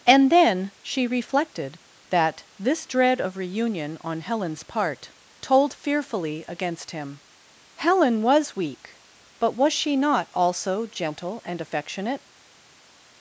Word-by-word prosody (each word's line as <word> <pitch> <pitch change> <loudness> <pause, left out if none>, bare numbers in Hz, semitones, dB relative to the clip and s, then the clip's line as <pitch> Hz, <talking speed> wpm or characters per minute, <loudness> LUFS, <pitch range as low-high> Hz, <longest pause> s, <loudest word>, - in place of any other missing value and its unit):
And 270 +2 +9
then 200 - +5
she 260 -3 -1
reflected 245 - -2 0.3
that 160 -3 +2 0.2
this 290 +10 -1
dread 255 0 +3
of 185 0 -4
reunion 185 -5 -4
on 165 0 -6
Helen's 165 -5 -4
part - - -4 0.3
told 265 +1 +4
fearfully 215 - -3
against 175 -1 -6
him. 145 -3 -10 0.5
Helen 315 -11 +3
was 290 +5 +4
weak, 160 -9 -7 0.4
but 230 -1 +1
was 285 +6 +3
she 290 -1 +1
not 280 -10 +2
also 185 +4 0
gentle 180 +1 -6
and 175 -1 -7
affectionate? 190 - -5
215 Hz, 125 wpm, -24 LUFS, 170-270 Hz, 0.5 s, And